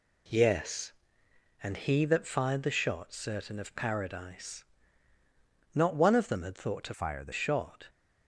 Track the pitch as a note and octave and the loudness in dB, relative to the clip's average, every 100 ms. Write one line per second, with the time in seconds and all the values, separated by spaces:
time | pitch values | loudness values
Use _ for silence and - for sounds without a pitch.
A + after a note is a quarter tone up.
0 | _ _ - A2+ A#2 F2 - - - _ | _ _ -2 6 6 6 -2 -8 -10 _
1 | _ _ _ _ _ _ G2+ G2 - C#3 | _ _ _ _ _ _ -6 -4 0 2
2 | D3+ D#3+ - - C3 C#3 C#3 - - E2+ | 4 2 2 0 0 0 0 0 -2 -4
3 | - - - G#2 - G#2 G2 - A#2+ G#2+ | -8 -10 -6 -6 -6 -10 -8 -4 -2 -2
4 | F#2 F2+ F2+ F2+ - - _ _ _ _ | -4 -8 -10 -14 -14 -14 _ _ _ _
5 | _ _ _ _ _ _ _ C#3+ F3 D#3 | _ _ _ _ _ _ _ 2 2 6
6 | F3+ A#3+ - F#2+ F2 F#2+ - G2+ - B2 | 6 6 2 -4 -4 -6 -4 -4 -6 -4
7 | E2 C#2+ C#2 - - D3 D#2+ - - _ | -4 -4 -8 -6 0 0 -2 -14 -20 _
8 | _ _ | _ _